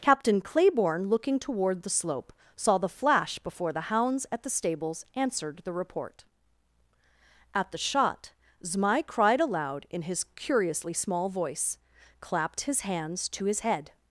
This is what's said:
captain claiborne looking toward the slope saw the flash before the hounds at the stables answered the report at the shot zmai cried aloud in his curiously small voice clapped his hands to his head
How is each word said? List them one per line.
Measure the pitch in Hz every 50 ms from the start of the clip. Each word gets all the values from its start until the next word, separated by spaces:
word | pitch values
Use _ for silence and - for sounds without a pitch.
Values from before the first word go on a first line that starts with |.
captain | - 285 269 269 - 240 208 196
claiborne | - - - 302 359 392 349 240 202 165 160 170 190 196
looking | 220 226 - 277 269
toward | 262 - - 254 202 190 190 185 180 -
the | -
slope | - - - 165 143 127 - - - _ _ - _
saw | - - 226 196 190
the | 185 180
flash | - - 254 285 285 196 165 - -
before | - _ 175 - - 180 165
the | 147 156 160
hounds | - 220 226 240 254 262 269 - -
at | 240 233
the | - 269
stables | - - - 175 165 151 160 160 165 - - _ _
answered | 254 269 262 - - 160 151 147 175 -
the | 185 175
report | 175 180 - - 165 127 92 _ - - _ _ _ _ _ _ _ _ _ _ _ _ _ _ _ _ _ _ _ _ _ _ _ _ _ -
at | 202 185 -
the | -
shot | 160 - - - 277 254 185 - _ - - _ _ _ _ _ _ -
zmai | 175 165 196 196 202 220 294 330
cried | - - 240 208 208 240 269
aloud | 330 285 202 160 151 139 139 147 - _
in | - 175 156
his | 180 180 - -
curiously | _ _ - - - 285 226 190 170 - - - 170 170
small | - - 214 180 175 180 196
voice | 185 185 170 139 147 - - - - _ _ _ _ - - - _ _
clapped | - - 185 170 156 165 - -
his | - - 277 -
hands | - 196 185 170 156 156 175 180 -
to | - - - 196
his | 202 208 -
head | - 226 202 151 151 - _ _ _ _